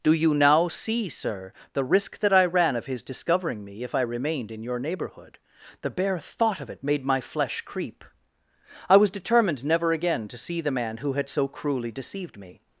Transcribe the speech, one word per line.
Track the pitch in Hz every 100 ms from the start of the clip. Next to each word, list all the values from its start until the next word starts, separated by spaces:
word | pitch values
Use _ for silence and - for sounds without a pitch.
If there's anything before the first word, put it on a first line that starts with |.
"Do | 156
you | 160 160
now | 147 143 151 170
see, | - - 233 196
sir, | - 123 101 95 - -
the | -
risk | 131 190 - -
that | 208
I | 190
ran | 180 175 165
of | 123 123
his | 127
discovering | - 131 - 180 180 110
me | 101 101
if | 120
I | 139
remained | 120 120 143 156 107
in | 110
your | 113 123
neighborhood? | 143 180 123 - 90 - _ _ - -
The | 143
bare | 120 196 180
thought | - - - 185
of | 113
it | 98
made | 139 147
my | 135 135
flesh | - 156 139 -
creep. | - 190 139 _ - _ _ _ _ _ _ - -
I | 196
was | 208
determined | 196 - 233 208 135
never | 139 160 165
again | 160 175 143 107
to | 117
see | - 170
the | 143
man | 131 113 110
who | 143
had | 135 139
so | - 139
cruelly | - 151 135 117
deceived | 113 123 196 170
me. | 104 95 98 _ _